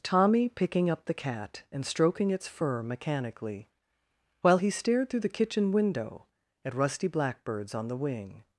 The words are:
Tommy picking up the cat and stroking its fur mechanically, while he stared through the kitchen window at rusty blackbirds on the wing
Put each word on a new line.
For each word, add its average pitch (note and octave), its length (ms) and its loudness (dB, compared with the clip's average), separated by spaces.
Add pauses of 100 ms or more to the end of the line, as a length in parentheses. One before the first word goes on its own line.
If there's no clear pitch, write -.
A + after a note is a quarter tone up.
Tommy G#3+ 460 4
picking F3+ 400 2
up D#3+ 160 -2
the E3+ 80 -2
cat A2+ 580 -6
and C3+ 140 -6
stroking F3+ 460 2
its F#3+ 160 -4
fur C3 340 -2
mechanically, A#2 880 -6 (720)
while F3+ 160 8
he F#3+ 140 0
stared B3+ 400 0
through A#3+ 100 -2
the G#3 80 -2
kitchen G#3 440 0
window F#3 540 -2 (380)
at B2 100 -6
rusty C#3 340 0
blackbirds B2 680 -4
on A2+ 140 -4
the B2 100 -6
wing A2 460 -6 (160)